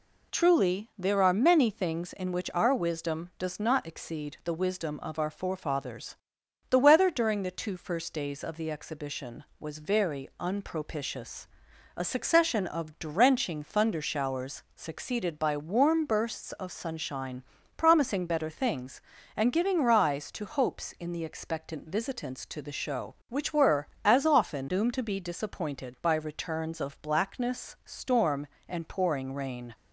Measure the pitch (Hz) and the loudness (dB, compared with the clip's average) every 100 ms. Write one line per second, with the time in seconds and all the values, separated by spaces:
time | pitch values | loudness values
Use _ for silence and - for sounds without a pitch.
0 | _ _ _ - 349 339 185 185 220 - | _ _ _ 2 4 6 4 0 -6 -4
1 | 180 202 185 190 285 339 233 - 170 165 | 0 4 4 6 6 6 4 2 -2 -2
2 | 175 - 185 180 - - 220 262 170 165 | -6 -6 -2 -2 -2 2 2 2 0 0
3 | 170 160 175 _ 226 - 214 262 - - | -2 -4 -6 _ -6 -2 0 0 -2 -14
4 | - 160 147 - - 165 185 180 156 147 | -8 -6 -6 -6 -6 0 -2 -2 -6 -6
5 | 156 156 151 - 185 190 147 139 131 113 | -6 -4 -4 -2 -4 -2 -2 -2 -4 -10
6 | - - _ _ _ _ _ 254 277 311 | -14 -18 _ _ _ _ _ 6 8 8
7 | 370 277 226 208 185 - - 185 - 170 | 6 2 0 0 -2 -4 -6 -6 -4 -6
8 | - 156 143 139 - 156 156 151 - 151 | -4 -4 -4 -4 -8 -6 -6 -6 -8 -8
9 | 147 - 127 120 - _ 151 151 151 214 | -6 -8 -8 -12 -16 _ -10 -8 0 2
10 | 185 143 135 - 175 202 - 165 151 151 | 2 -2 -8 -6 -4 -2 -4 -6 -4 -6
11 | - 131 120 - - - - - - - | -6 -8 -10 -14 -18 -20 -20 -20 -16 -6
12 | 175 240 - 330 320 220 185 170 156 - | -4 -4 4 4 4 0 -2 -4 -8 -8
13 | 156 156 262 254 - 151 147 208 226 170 | -6 4 4 4 0 -6 -2 0 2 0
14 | 147 147 135 131 127 - _ - - 151 | -4 -2 -2 -2 -6 -10 _ -12 -10 -10
15 | - 240 180 151 156 147 156 214 294 320 | -4 -2 -2 0 0 0 0 4 4 4
16 | 302 214 226 - - - 185 - 170 160 | 2 0 0 -6 -12 -8 -8 -6 -6 -6
17 | - 139 131 127 - _ _ - 320 330 | -6 -6 -6 -8 -12 _ _ 0 4 6
18 | 269 190 175 165 156 - 254 139 127 - | 4 0 0 -2 -2 -2 -2 -2 -6 -14
19 | _ - - - 233 311 359 359 247 226 | _ -20 -12 0 2 2 2 2 4 4
20 | 160 143 - - 202 - 220 - - - | 4 0 -6 -10 -4 0 0 0 -14 -8
21 | 170 170 160 - - 160 - 156 160 196 | -6 -4 -6 -8 -6 -6 -4 -10 -4 -4
22 | 233 254 131 131 - - 147 - - 135 | -4 -6 -6 -8 -8 -10 -8 -6 -4 -4
23 | 104 - _ 254 - 302 247 143 151 - | -6 -12 _ -4 0 4 6 4 0 0
24 | 208 254 294 285 180 143 139 185 233 254 | 4 4 6 4 2 -4 -2 0 0 0
25 | 214 196 175 170 208 - 160 139 127 127 | -4 -4 -6 -6 -6 -4 -4 -4 -10 -2
26 | 170 156 156 - - 160 160 160 143 - | 0 0 -2 -8 -4 -2 -2 -4 -6 -6
27 | 151 151 190 - 247 247 - - - - | 0 0 0 -2 -2 -2 -10 -18 -18 -12
28 | - 247 170 139 147 _ - 170 165 - | 0 2 4 0 -6 _ -8 -8 -6 0
29 | 185 139 131 139 135 123 120 113 _ | 0 0 -2 -4 -4 -6 -10 -14 _